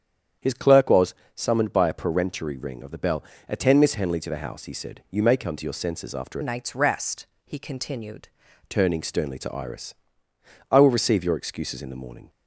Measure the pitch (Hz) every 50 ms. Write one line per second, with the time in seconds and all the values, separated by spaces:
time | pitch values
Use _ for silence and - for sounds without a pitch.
0 | _ _ _ _ _ _ _ _ _ 135 127 - - 139 139 135 131 - 110 92
1 | 92 - - _ _ _ _ - - - 117 113 110 104 - 98 90 82 - -
2 | - 90 80 90 90 92 - - 82 76 71 65 65 69 64 62 73 69 78 76
3 | - 90 80 76 _ - - - _ - - - - 131 139 143 147 143 - 107
4 | 98 87 85 82 - 82 76 73 71 64 50 - - - 69 - - 60 - -
5 | _ _ - 104 104 117 127 131 - 92 76 73 78 76 - - - 85 82 -
6 | - - - 65 67 - - - 151 131 120 123 - - - 123 143 135 104 -
7 | - - - - - _ _ _ _ _ - 139 - - 135 127 - - 139 120
8 | 110 104 107 - - _ _ _ _ _ _ _ _ _ - 107 95 90 85 80
9 | - - - 87 78 71 65 65 - - - 69 65 62 57 - - - - _
10 | _ _ _ _ _ _ _ _ _ - - _ _ _ 127 139 143 139 120 113
11 | - - 113 92 85 87 82 73 - - - - 78 - - 64 71 65 65 65
12 | 64 62 58 57 53 - _ _ _